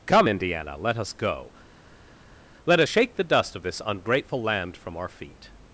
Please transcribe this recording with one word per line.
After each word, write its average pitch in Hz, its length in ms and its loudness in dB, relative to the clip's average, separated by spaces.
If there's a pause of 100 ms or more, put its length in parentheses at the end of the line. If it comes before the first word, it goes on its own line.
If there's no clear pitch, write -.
Come, 190 240 6
Indiana, 87 520 -2
let 110 180 -2
us 110 160 -6
go; 80 400 -4 (1120)
let 170 140 6
us 147 100 4
shake 226 300 2
the 196 80 -2
dust 151 320 2
of 92 80 -12
this 90 220 -6
ungrateful 113 580 -2
land 95 340 -2
from 87 200 -12
our 87 120 -6
feet. - 440 -18 (200)